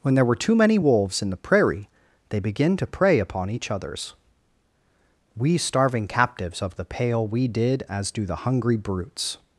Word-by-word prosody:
When 135 -1 +2
there 130 -1 +6
were 120 0 +3
too 225 - +2
many 220 -1 +6
wolves 110 - +3
in 100 - -3
the 90 - -5
prairie, 100 +3 +2 0.4
they 105 - -2
begin 125 - +1
to - - -3
prey 190 +1 +3
upon 95 +1 -5
each 120 +2 -6
others. 100 -3 -7 1.2
We 150 +9 +1
starving 130 -7 +1
captives 115 -6 -1
of 95 -2 -6
the 95 - -9
Pale 115 +2 -2
we 120 +4 -1
did 120 +4 -1
as 100 0 -4
do 110 -2 -4
the 90 -3 -5
hungry 120 +3 0
brutes. 95 -4 -5
115 Hz, 180 wpm, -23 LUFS, 100-130 Hz, 1.2 s, there